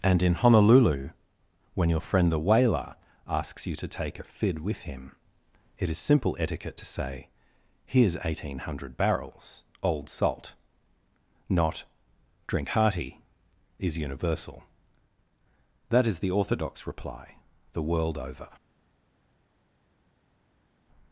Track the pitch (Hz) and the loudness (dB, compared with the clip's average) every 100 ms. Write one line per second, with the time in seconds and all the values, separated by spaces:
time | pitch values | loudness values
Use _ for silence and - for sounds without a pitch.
0 | 95 92 90 87 120 113 104 127 104 69 | 4 4 4 4 6 8 8 8 6 2
1 | 67 - _ _ _ _ _ - 85 80 | -6 -14 _ _ _ _ _ 0 2 2
2 | - 95 87 80 82 113 127 76 65 - | 2 4 4 2 2 4 4 0 -4 -16
3 | _ _ - 78 78 - - 78 87 - | _ _ -4 -4 -4 -8 -8 -6 -8 -6
4 | 78 - - - 104 78 87 - - 65 | -6 -6 -16 -4 -2 -2 -6 -6 -8 -10
5 | 65 _ _ _ _ _ _ - 87 80 | -14 _ _ _ _ _ _ -6 -4 -2
6 | - 147 95 71 80 82 85 - - - | 2 2 2 -2 -4 -4 -8 -10 -10 -6
7 | 67 65 - _ _ _ _ _ _ 131 | -6 -8 -14 _ _ _ _ _ _ 2
8 | 107 82 82 80 76 67 - 71 67 62 | 2 2 -4 -4 -6 -8 -8 -8 -10 -2
9 | 101 80 67 - - - _ _ 92 78 | 0 0 -4 -16 -20 -20 _ _ -2 -2
10 | 69 - 90 64 - - _ _ _ _ | -6 -2 -2 -2 -14 -20 _ _ _ _
11 | _ _ _ _ _ 90 80 - - _ | _ _ _ _ _ 0 0 -2 -16 _
12 | _ _ _ _ - 82 71 110 110 87 | _ _ _ _ -6 -4 -2 2 2 0
13 | 67 - _ _ _ _ _ _ 92 80 | -8 -12 _ _ _ _ _ _ -4 -2
14 | 71 67 85 78 - 65 - _ _ _ | -6 -2 -2 -2 -4 -12 -20 _ _ _
15 | _ _ _ _ _ _ _ _ _ 120 | _ _ _ _ _ _ _ _ _ 2
16 | 117 90 95 98 98 82 76 - - - | 2 0 -2 0 0 -2 -4 -8 -12 -10
17 | 73 60 - - _ _ _ 85 78 82 | -10 -12 -18 -20 _ _ _ -6 -2 0
18 | 82 73 67 65 - - _ _ _ _ | 0 -4 -8 -12 -16 -20 _ _ _ _
19 | _ _ _ _ _ _ _ _ _ _ | _ _ _ _ _ _ _ _ _ _
20 | _ _ _ _ _ _ _ _ _ - | _ _ _ _ _ _ _ _ _ -20
21 | _ | _